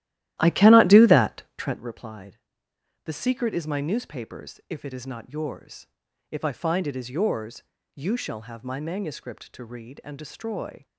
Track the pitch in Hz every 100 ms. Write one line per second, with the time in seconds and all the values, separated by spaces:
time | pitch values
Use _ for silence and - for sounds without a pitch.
0 | _ _ _ - 170 - 208 226 180 208
1 | 226 143 110 - - - - - 120 -
2 | 113 107 98 - _ _ _ _ _ _
3 | - 151 254 254 233 165 151 143 147 233
4 | - 139 113 - - - _ 151 139 127
5 | 120 120 - 151 151 95 - - - _
6 | _ _ _ 143 151 123 160 180 156 127
7 | 120 135 208 120 110 - _ _ _ -
8 | 151 240 - 113 110 117 127 135 151 190
9 | 180 - 131 107 - - 113 120 113 143
10 | - 143 151 - 226 196 117 - _